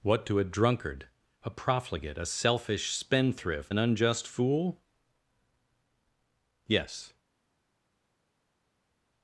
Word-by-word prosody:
"What, 110 +1 +2
to 100 -1 +1
a - - +3
drunkard, 95 - 0 0.3
a - - -7
profligate, 125 - -3
a 85 - -5
selfish 115 +2 0
spendthrift, 100 - 0
an 100 - -1
unjust 115 +1 +2
fool?" 150 +9 0 1.8
"Yes." - - -1
115 Hz, 85 wpm, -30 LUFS, 100-125 Hz, 1.8 s, a